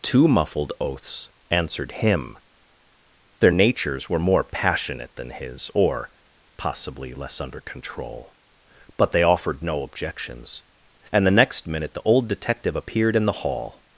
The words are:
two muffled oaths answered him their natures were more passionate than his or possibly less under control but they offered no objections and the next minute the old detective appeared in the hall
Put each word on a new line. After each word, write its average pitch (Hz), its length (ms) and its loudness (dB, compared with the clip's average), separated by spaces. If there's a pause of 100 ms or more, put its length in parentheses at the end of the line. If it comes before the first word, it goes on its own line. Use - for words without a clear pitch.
two 143 260 4
muffled 78 540 2
oaths - 480 -6 (220)
answered 82 400 -2
him 76 480 -2 (1000)
their 98 120 8
natures 87 600 2
were 85 100 0
more 90 260 4
passionate - 720 -4
than 62 140 -10
his 64 420 -10
or 76 360 2 (460)
possibly 67 580 -6
less 67 280 -8
under 64 200 -10
control 58 720 -12 (600)
but - 160 2
they 85 120 4
offered 85 380 2
no 78 220 -2
objections - 800 -10 (480)
and 98 160 4
the 95 40 6
next 110 360 4
minute 78 280 -6
the - 80 -6
old 120 260 4
detective 98 460 -4
appeared 110 400 0
in 107 100 2
the 101 180 -2
hall - 400 -6 (140)